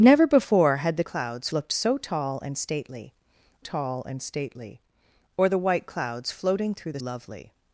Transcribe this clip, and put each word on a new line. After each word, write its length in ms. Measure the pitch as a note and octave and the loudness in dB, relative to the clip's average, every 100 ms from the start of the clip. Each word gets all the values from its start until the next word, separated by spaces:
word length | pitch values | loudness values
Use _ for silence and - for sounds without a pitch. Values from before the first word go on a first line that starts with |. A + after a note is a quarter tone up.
Never 240 | A#3 C#4+ | 10 8
before 520 | D#4+ C#4 - G3+ D3+ C#3 | 8 4 4 4 4 2
had 200 | E3 D#3+ | -2 -2
the 60 | |
clouds 460 | E3+ E3+ A#2+ A#2+ - | -4 -4 -6 -8 -4
looked 180 | D#3 - | -4 -4
so 280 | - A3+ C#4 | -2 -2 -2
tall 420 | - D#3+ C#3 C3+ | -4 -4 -4 -6
and 140 | C#3 C#3 | -8 -8
stately 560 | - D3+ - B2+ A#2+ _ _ _ _ _ | -6 -6 -6 -14 -16 _ _ _ _ _
tall 440 | - D3+ C3+ B2+ - | -8 -6 -4 -6 -8
and 140 | C3 | -10
stately, 600 | - D3+ C#3 - A2 B2 _ _ _ _ _ - | -8 -8 -8 -10 -14 -16 _ _ _ _ _ 0
or 100 | F#3+ | 2
the 120 | F#3 | 2
white 260 | F#3 F3+ | 0 -2
clouds 460 | - - B2 A#2+ B2+ | -4 -6 -6 -6 -10
floating 420 | - F#3 G3 G#3+ | -4 -2 -2 -4
through 200 | G3+ E3 | -6 -8
the 100 | C#3+ | -8
lovely. 560 | B2 B2 - G2 A#1 _ _ | -8 -10 -12 -16 -16 _ _